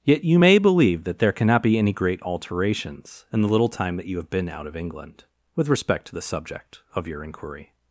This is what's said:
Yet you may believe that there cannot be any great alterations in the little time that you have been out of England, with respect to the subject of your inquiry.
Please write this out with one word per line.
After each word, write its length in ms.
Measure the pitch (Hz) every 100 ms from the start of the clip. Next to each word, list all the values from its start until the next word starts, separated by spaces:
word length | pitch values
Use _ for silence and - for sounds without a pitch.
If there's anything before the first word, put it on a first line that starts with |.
Yet 200 | - 147
you 160 | 165 175
may 220 | 175 202
believe 440 | 196 180 117 85
that 160 | 90 87
there 140 | 107
cannot 320 | - 110 117
be 160 | 113 110
any 120 | 104
great 300 | 98 92 92
alterations 1040 | 90 87 - 90 101 107 95 71 - - _
in 80 | 113
the 80 | 104
little 200 | 110 117
time 280 | - 92 90
that 80 |
you 120 | 95 90
have 120 | 80
been 200 | 92 87
out 180 | 76 76
of 100 | 80
England, 480 | 85 76 73 - _ _ _
with 140 | - 147
respect 380 | 139 - 87 -
to 60 |
the 60 | 87
subject 600 | - 82 80 80 _ - _
of 120 | 98 82
your 160 | 76
inquiry. 500 | 78 78 78 71 73 _ _